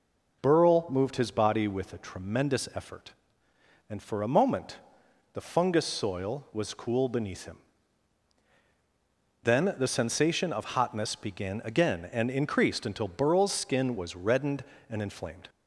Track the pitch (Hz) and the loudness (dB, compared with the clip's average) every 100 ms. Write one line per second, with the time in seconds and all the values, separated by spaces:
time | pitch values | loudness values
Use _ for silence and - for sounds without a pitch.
0 | _ _ _ _ 131 160 175 170 165 135 | _ _ _ _ 4 8 8 6 2 0
1 | 131 - 110 113 107 107 104 98 92 - | 2 0 0 4 4 4 0 -2 -6 -12
2 | - - 95 117 143 127 - - - - | -12 -10 -4 0 0 0 -2 -10 -12 -18
3 | - _ _ _ _ _ _ _ _ 104 | -20 _ _ _ _ _ _ _ _ -12
4 | - 104 107 160 262 110 80 - - _ | -6 -4 2 4 4 0 -4 -18 -20 _
5 | _ _ _ - - 160 180 165 - - | _ _ _ -14 -2 0 2 2 0 -4
6 | 110 90 98 139 - 107 104 - - 120 | -4 -4 -6 -6 -8 -6 -6 -8 -2 0
7 | 131 120 104 90 - - _ _ _ _ | 0 -2 -4 -8 -14 -18 _ _ _ _
8 | _ _ _ _ _ _ _ _ _ _ | _ _ _ _ _ _ _ _ _ _
9 | _ _ _ _ 117 123 190 165 131 - | _ _ _ _ 2 4 2 0 -2 0
10 | 117 - 156 160 170 107 - 135 120 107 | -2 2 0 0 -2 -4 -4 -2 0 -2
11 | 107 - 107 92 98 104 113 113 170 87 | -6 -6 -8 -6 -6 -6 -2 0 2 0
12 | 87 120 117 135 147 - 190 - 110 - | -4 -2 0 0 0 2 2 0 -6 -4
13 | 101 87 143 180 196 - - 131 131 110 | -6 0 2 4 2 -2 -2 0 0 -2
14 | 85 87 95 131 143 139 - - _ 107 | -8 -4 2 2 2 -4 -8 -20 _ -6
15 | 104 - 87 85 - _ | -6 -6 -10 -12 -20 _